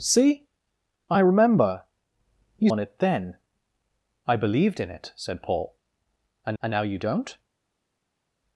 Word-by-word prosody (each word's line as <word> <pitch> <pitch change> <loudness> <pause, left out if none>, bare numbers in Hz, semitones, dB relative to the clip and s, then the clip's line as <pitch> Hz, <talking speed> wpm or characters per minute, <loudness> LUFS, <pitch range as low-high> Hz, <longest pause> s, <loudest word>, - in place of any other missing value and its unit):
See? 285 +4 +4 0.6
I - - +4
remember. 195 - +5 0.7
You 215 +1 +4
on 105 - +2
it 105 - -9
then?" 95 - -1 0.9
"I 120 - +3
believed 125 - +1
in 90 - -6
it," 85 - -15
said - - -8
Paul. - - -5 0.7
"And 110 0 -5
and 115 -1 -4
now 105 0 0
you 100 -2 -4
don't? 235 - -4
155 Hz, 125 wpm, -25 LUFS, -, 0.9 s, remember